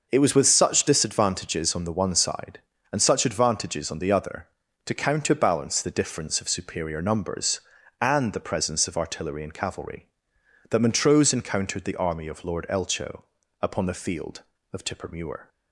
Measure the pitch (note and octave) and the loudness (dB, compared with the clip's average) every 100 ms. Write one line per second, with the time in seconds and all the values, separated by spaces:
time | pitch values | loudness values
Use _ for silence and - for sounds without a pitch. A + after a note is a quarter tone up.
0 | _ C3 C#3+ C#3 C3 - F3+ - - C#3+ | _ 4 6 6 6 6 4 4 2 2
1 | A2 - G2+ F#2 - E2 D#2+ F2 E2+ E2 | 2 2 2 2 -4 -2 -2 -2 -4 0
2 | F#2+ F2 - - - - _ _ _ G#2+ | 0 2 0 -2 -10 -18 _ _ _ 0
3 | - C3+ C3 A2 B2 A2 D#2+ D2+ C#2+ D#2 | 2 4 2 4 2 2 -4 -6 -6 -4
4 | F#2 G2 - - - _ _ _ - A#2+ | 2 2 2 -14 -16 _ _ _ -8 -2
5 | - D3+ C#3+ D3+ G#2+ E2 C#2 - F2+ F#2+ | 0 0 0 4 4 2 -2 -4 -2 -2
6 | - - D2+ - - - - F2 D#2 D#2 | -2 -4 -6 -6 -4 -6 -6 -8 -6 -2
7 | F2+ A2 F2 - - - _ _ _ _ | 0 0 -2 -4 -4 -4 _ _ _ _
8 | A#2+ D3 A#2 F#2+ - E2+ - D#2+ - E2+ | 2 2 0 -4 -4 -4 -2 -2 -2 -2
9 | D#2+ - D#2+ C#2+ D#2 - F#2+ - D2 - | -4 -4 -6 -6 -10 -4 -4 -4 -12 -12
10 | _ _ _ _ _ _ _ A2+ A#2 - | _ _ _ _ _ _ _ 2 4 4
11 | D3+ D3 C#3+ B2 - G2+ F#2+ G2 F#2+ - | 6 6 6 2 -2 -2 -2 -4 -6 -2
12 | F2+ E2 D#2 D#2 F2 E2+ D#2+ F#2+ F2+ - | -2 -2 -8 -8 -6 -6 -2 -4 -2 -4
13 | - - _ _ _ _ F2 - F#2 F2 | -6 -12 _ _ _ _ -4 -2 -4 -4
14 | - E2 - - _ _ _ F#2+ - - | -6 -6 -8 -12 _ _ _ -10 -10 -10
15 | F#2 E2 D#2+ - - _ _ | -12 -10 -8 -10 -14 _ _